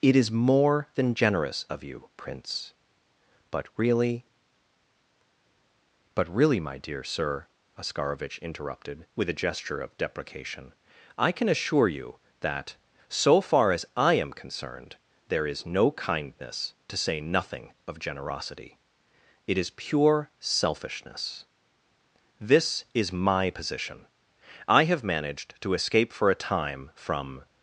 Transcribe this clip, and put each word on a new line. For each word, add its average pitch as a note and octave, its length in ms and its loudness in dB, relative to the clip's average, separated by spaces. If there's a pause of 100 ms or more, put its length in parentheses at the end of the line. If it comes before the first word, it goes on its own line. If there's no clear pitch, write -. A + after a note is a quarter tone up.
"It C3+ 140 8
is A#2 160 6
more C3+ 640 4
than B2+ 180 2
generous F#2+ 560 2
of D2+ 140 -8
you, C2 340 -12
Prince, - 560 -12 (760)
but C#2+ 160 -4 (100)
really" A#2+ 480 2 (1900)
"But F2+ 120 2
really, A2+ 320 4
my C#2 200 -8
dear C#2 240 -8
sir," C#2+ 420 -4 (320)
Oscarovitch C#2+ 640 -6
interrupted, D2 640 -10 (100)
with G2 140 0
a D#2+ 140 -4
gesture D#2+ 360 -4
of C#2 180 -10
deprecation, - 760 -8 (460)
"I C3 120 2
can A3+ 160 0
assure D3 400 4
you C2+ 300 -6 (220)
that, C#2 380 -6 (320)
so E3 320 6
far B2+ 300 4
as E2+ 140 -2 (100)
I D3+ 200 4
am D#2 180 -2
concerned, C2 600 -12 (320)
there D#2 180 0
is C#2+ 220 -6
no G2 240 4
kindness, C#2+ 840 -6 (140)
to - 100 -8
say D#2+ 240 -2
nothing F2 520 -2 (140)
of D#2+ 120 -10
generosity. C#2+ 800 -8 (680)
It F#2 120 2
is F2+ 120 0
pure D3+ 680 2
selfishness. - 1040 -4 (960)
This C3 460 2 (100)
is F#2+ 180 0
my F#2+ 380 2
position. - 580 -8 (640)
I C3 160 6
have D#3+ 180 0
managed D2+ 600 -4
to F#2+ 120 0
escape A2+ 380 2
for G2+ 180 2
a F#2 60 2
time C#2+ 580 -4
from C2+ 480 -6 (200)